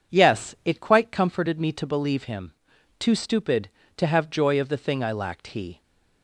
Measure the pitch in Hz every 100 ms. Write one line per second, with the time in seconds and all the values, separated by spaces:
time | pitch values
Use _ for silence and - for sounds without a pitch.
0 | _ 180 165 110 - - - 160 - 226
1 | 226 - 185 - 165 160 160 151 143 147
2 | 143 139 - 104 90 _ _ _ _ _
3 | - 220 - 226 - 120 98 _ _ -
4 | 165 165 156 - 143 143 139 143 - 135
5 | 117 107 98 85 - 117 90 87 _ _
6 | _ _